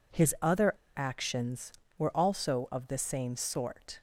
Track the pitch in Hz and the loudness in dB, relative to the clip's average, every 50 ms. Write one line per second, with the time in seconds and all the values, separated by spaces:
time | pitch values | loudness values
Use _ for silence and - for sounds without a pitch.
0 | _ _ - - 165 147 - - - 156 180 180 214 196 - _ _ _ _ 139 | _ _ 4 4 4 4 4 2 2 2 4 4 4 2 2 _ _ _ _ -6
1 | 139 131 123 - - - - 123 120 120 127 - - - - - _ _ _ - | -4 -4 -4 -4 -6 -2 -2 -2 -2 -2 -4 -6 -10 -14 -16 -20 _ _ _ -2
2 | 156 - - 156 175 196 196 - - - 135 123 131 - 127 127 131 - 135 127 | -2 0 2 4 2 2 2 0 -2 0 0 0 -2 -2 -6 -6 -4 -4 -4 -4
3 | - - - 135 127 123 123 - - - - 151 123 120 - - - - - - | -2 -2 -2 -2 -2 -4 -4 -4 -4 -4 -2 -2 -4 -4 -8 -12 -14 -16 -14 -14